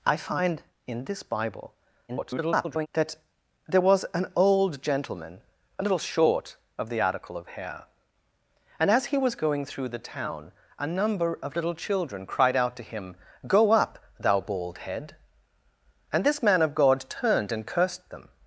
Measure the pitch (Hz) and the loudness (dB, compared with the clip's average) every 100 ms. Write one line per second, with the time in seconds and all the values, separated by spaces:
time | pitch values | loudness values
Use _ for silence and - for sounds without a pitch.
0 | - 156 - 190 180 160 _ _ - 120 | 2 0 -2 0 0 -2 _ _ -8 -8
1 | 135 196 - 107 110 - - _ _ _ | -6 -8 -4 -4 -2 -6 -16 _ _ _
2 | - 127 - 127 160 165 165 160 156 - | -8 -8 -4 -4 0 0 0 -4 -2 -2
3 | 156 - _ _ _ _ - 185 185 190 | -2 -4 _ _ _ _ 2 4 6 4
4 | 185 170 185 - 196 196 196 139 - 139 | 2 -4 -2 2 4 4 2 -2 -2 -2
5 | 135 92 80 92 _ _ _ - 202 185 | -2 -8 -10 -14 _ _ _ -6 -2 -2
6 | - - 156 92 - - _ - 113 113 | 0 4 4 4 -4 -20 _ -8 -4 0
7 | 95 92 - 87 87 - 92 76 - _ | 0 0 -8 -10 -10 -10 -10 -10 -16 _
8 | _ _ _ _ _ _ _ _ 170 233 | _ _ _ _ _ _ _ _ 2 2
9 | - 277 262 - 156 143 139 - 127 117 | 2 0 0 0 0 0 -4 -6 -6 -6
10 | - 143 117 78 76 _ _ - 143 180 | -8 -6 -6 -6 -12 _ _ -6 -4 0
11 | 214 202 170 165 147 170 165 165 - 196 | 0 0 0 -2 -4 -2 -4 -4 -2 -2
12 | 160 98 95 - 131 127 123 - 110 110 | -2 -6 -6 2 4 4 0 -4 -10 -8
13 | 92 87 - - 120 196 220 220 - - | -8 -14 -20 -18 2 4 6 4 2 -6
14 | _ _ 110 101 90 98 87 87 95 98 | _ _ 2 2 0 -4 -4 -8 -8 -8
15 | 156 - _ _ _ _ _ _ _ _ | -8 -18 _ _ _ _ _ _ _ _
16 | _ 160 233 294 220 185 156 143 139 131 | _ 0 2 2 2 4 2 4 4 4
17 | - - 233 170 104 110 107 - 180 - | -2 -4 2 2 0 -4 -4 0 0 -2
18 | _ 71 - _ | _ -16 -16 _